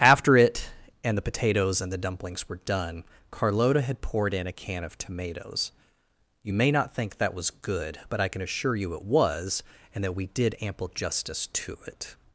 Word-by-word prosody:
After 140 +2 +10
it 120 -1 +6 0.3
and 115 -3 +1
the 100 - 0
potatoes 100 -5 +2
and 95 0 -4
the - - -2
dumplings 90 0 -6
were - - -6
done, 90 -3 -4 0.3
Carlota 120 +7 +3
had 135 -1 -4
poured 105 -2 -1
in 90 -1 -2
a 90 - -6
can 90 -3 -6
of 80 - -13
tomatoes. 90 -2 -4 0.7
You 100 - -6
may 120 +8 +5
not 145 -2 +2
think 110 -6 -4
that - - +1
was - - -1
good, - - -5
but - - -1
I 95 - +2
can 95 0 -6
assure 115 +7 0
you 95 -5 -3
it - - -9
was 95 +2 +2 0.3
and 100 - -3
that 90 -2 -3
we 95 0 -4
did 115 +4 0
ample 95 -4 -5
justice - - -2
to - - -4
it. - - -11
95 Hz, 195 wpm, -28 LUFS, 90-115 Hz, 0.7 s, After